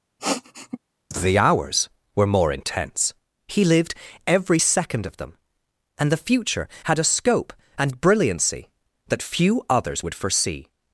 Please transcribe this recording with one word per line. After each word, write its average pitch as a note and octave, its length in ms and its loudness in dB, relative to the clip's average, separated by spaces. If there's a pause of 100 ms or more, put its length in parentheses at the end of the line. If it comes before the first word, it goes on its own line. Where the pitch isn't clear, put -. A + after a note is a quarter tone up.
(1120)
The F#2+ 240 2
hours G#2+ 500 0 (280)
were G2+ 100 4
more F#2 260 2
intense, - 640 -6 (320)
he - 180 0
lived E3 300 2 (320)
every F3+ 320 2
second D3+ 500 -2
of - 120 -10
them, - 160 -10 (640)
and D3 120 0
the D#3 160 -2
future - 420 -2 (160)
had D#3 160 0
a D#3+ 40 -2
scope - 500 0 (240)
and C#3 220 -2
brilliancy D3+ 680 0 (400)
that - 160 -2
few G3+ 460 0
others F2 360 0
would E2+ 120 -6
foresee. E2+ 520 -4 (260)